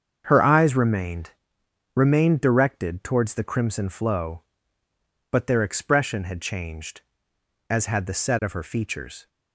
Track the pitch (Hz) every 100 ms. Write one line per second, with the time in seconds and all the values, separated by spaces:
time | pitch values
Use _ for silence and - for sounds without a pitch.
0 | _ _ - 143 123 156 160 127 117 104
1 | 87 85 80 _ _ _ _ _ _ -
2 | 135 151 165 156 131 120 135 _ 90 87
3 | - 127 113 - - 131 117 - 98 -
4 | 113 95 82 82 _ _ _ _ _ _
5 | _ _ _ 127 - 120 104 - - 143
6 | 139 107 90 90 - 98 82 80 80 -
7 | _ _ _ _ _ _ _ 117 110 107
8 | 90 98 - 117 101 90 - 117 107 -
9 | 62 - _ _ _